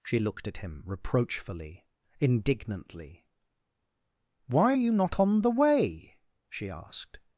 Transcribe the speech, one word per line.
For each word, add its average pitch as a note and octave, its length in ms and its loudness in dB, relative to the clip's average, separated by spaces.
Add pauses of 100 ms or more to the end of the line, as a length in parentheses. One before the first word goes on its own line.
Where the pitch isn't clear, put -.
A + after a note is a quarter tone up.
She A#2+ 160 0
looked G#2+ 280 -2
at G2+ 120 -6
him E2 320 -8
reproachfully, F#2 1000 -4 (320)
indignantly." G#2 1080 -2 (1200)
Why F#3+ 280 4
are - 20 2
you A#3 180 2
not F#3+ 260 2
on G3+ 240 4
the A#3 80 4
way?" A#3 680 2 (300)
she G2 200 -8
asked. - 500 -14 (180)